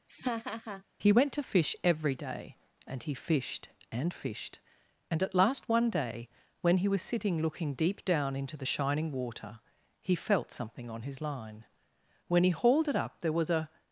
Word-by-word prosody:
He 205 - +7
went 260 +6 +5
to 290 - -1
fish 180 - +2
every 155 -5 +3
day, 130 - -8 0.3
and 130 -2 -7
he 145 +3 -4
fished 145 -1 -2 0.2
and 145 +10 -2
fished, - - -7 0.5
and 165 +2 +1
at 190 - -2
last 195 +9 +4
one 230 0 +4
day, 120 - -3 0.3
when 175 +1 +5
he 190 +2 +2
was 195 -2 +2
sitting 205 -8 -1
looking 160 -2 -2
deep 165 +9 -1
down 145 -7 +1
into 135 +3 -4
the 135 -3 -5
shining 145 +4 0
water, 115 -4 -6 0.4
he 185 -2 +1
felt 200 0 +1
something 120 0 -8
on 115 0 -7
his 135 +1 -7
line. 115 -8 -7 0.6
When 175 0 +4
he 185 - +6
hauled 250 - +4
it 285 - +1
up - - -3
there 160 -2 0
was 165 0 +1
a 160 -2 0
160 Hz, 175 wpm, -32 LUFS, 135-185 Hz, 0.6 s, He